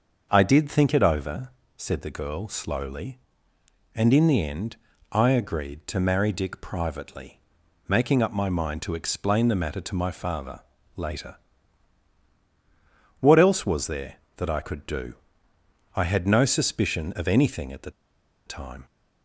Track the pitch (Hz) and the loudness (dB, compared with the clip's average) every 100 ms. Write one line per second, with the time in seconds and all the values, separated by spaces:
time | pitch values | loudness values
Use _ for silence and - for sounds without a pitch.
0 | _ _ _ 101 98 139 143 - 143 147 | _ _ _ 4 6 4 4 2 2 4
1 | 95 78 71 76 127 _ _ _ - 82 | 4 2 -4 -8 -10 _ _ _ -6 -4
2 | 78 67 71 78 104 - - 69 67 69 | -4 -8 -6 -6 -8 -8 -6 -4 -4 -8
3 | 110 127 _ _ _ _ _ _ _ - | -10 -12 _ _ _ _ _ _ _ 0
4 | 117 139 165 127 76 76 110 - _ _ | 4 6 4 2 0 -6 -8 -10 _ _
5 | _ 107 123 131 101 80 71 73 - 95 | _ 2 2 2 0 -6 -6 -10 -6 -2
6 | 92 92 107 95 95 - - 90 82 73 | 0 2 0 -2 -6 -6 -10 -4 -4 -6
7 | 71 67 65 _ _ _ _ _ - 101 | -12 -14 -16 _ _ _ _ _ -2 0
8 | 123 135 110 101 98 87 78 76 - 82 | 2 2 2 0 0 0 -2 -4 -6 -6
9 | - - 101 104 120 98 80 92 - 92 | -6 -4 0 2 2 2 -2 -6 -6 -4
10 | 90 - 90 78 65 - _ _ _ - | -4 -4 -6 -6 -8 -14 _ _ _ -8
11 | 80 76 - - _ _ _ _ _ _ | -8 -8 -12 -20 _ _ _ _ _ _
12 | _ _ _ _ _ _ _ _ _ _ | _ _ _ _ _ _ _ _ _ _
13 | _ _ 135 160 185 185 - 78 - 73 | _ _ 6 8 8 4 -2 -2 -2 -6
14 | 67 - _ - 82 76 - 76 - 71 | -8 -14 _ -6 -4 -4 -6 -10 -6 -8
15 | 62 - _ _ _ _ _ _ _ - | -8 -14 _ _ _ _ _ _ _ -4
16 | 87 98 90 110 135 - - - 101 87 | 0 0 2 4 4 0 -2 -2 -2 -2
17 | 80 - 85 107 143 - 67 67 78 _ | -6 -4 2 4 2 -2 -10 -12 -14 _
18 | _ _ _ _ - - 65 65 67 _ | _ _ _ _ -18 -14 -12 -14 -18 _
19 | _ _ | _ _